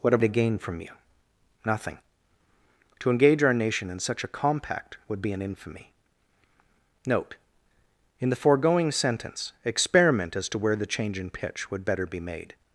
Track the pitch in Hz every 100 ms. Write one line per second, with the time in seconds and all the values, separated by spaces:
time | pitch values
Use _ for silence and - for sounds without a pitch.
0 | 123 117 113 110 117 104 - 82 85 -
1 | _ _ _ _ _ _ 110 107 - 76
2 | _ _ _ _ _ _ _ _ _ _
3 | 127 120 139 151 143 120 110 - 95 90
4 | - 120 - - 143 147 - - - -
5 | - 104 104 95 98 92 - 78 - _
6 | _ _ _ _ _ _ _ _ _ _
7 | - 110 - - _ _ _ _ _ _
8 | _ _ 131 123 147 139 160 175 160 -
9 | 131 113 - - - _ 120 - - 180
10 | 170 120 87 98 - 113 107 107 101 -
11 | 107 95 90 - 101 - - 98 95 92
12 | 90 90 85 82 85 - _